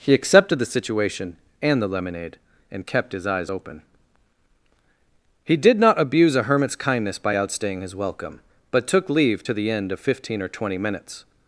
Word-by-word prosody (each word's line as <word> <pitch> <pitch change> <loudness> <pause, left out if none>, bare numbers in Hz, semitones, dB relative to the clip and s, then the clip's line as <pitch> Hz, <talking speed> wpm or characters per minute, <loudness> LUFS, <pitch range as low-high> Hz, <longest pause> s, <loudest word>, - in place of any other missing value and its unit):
He 140 - +6
accepted 195 +7 +6
the 120 - -2
situation 105 -7 -4 0.2
and 150 -3 +2
the 105 - -1
lemonade, 90 -3 -7 0.3
and - - -11
kept - - -2
his 95 0 -8
eyes 95 -2 -3
open. 85 -5 -10 1.6
He 165 - +3
did 230 - +6
not 220 -3 +5
abuse 155 0 +4
a 125 - +2
hermit's 140 +1 +1
kindness 115 -8 -2
by 105 -1 -1
outstaying 100 -1 -3
his 95 0 -11
welcome, 95 -3 -8 0.3
but - - +1
took 190 0 +1
leave 140 - +2
to 125 - -3
the 105 +1 -3
end 100 -3 -4
of 95 - -7
fifteen 115 -6 -4
or 95 - -5
twenty 100 -3 -6
minutes. 100 -1 -7
105 Hz, 180 wpm, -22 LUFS, 95-140 Hz, 1.6 s, He